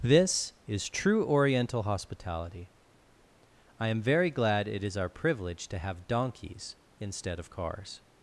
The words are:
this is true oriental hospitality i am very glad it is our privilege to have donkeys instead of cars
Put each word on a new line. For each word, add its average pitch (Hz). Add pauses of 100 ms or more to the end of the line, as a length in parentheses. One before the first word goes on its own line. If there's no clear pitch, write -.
this 160 (120)
is 104
true 208
oriental 131
hospitality 87 (1080)
i 113
am 110
very 156
glad 104
it 104
is 101
our 92
privilege 98
to 98
have 90
donkeys - (240)
instead 95
of 82
cars 87 (240)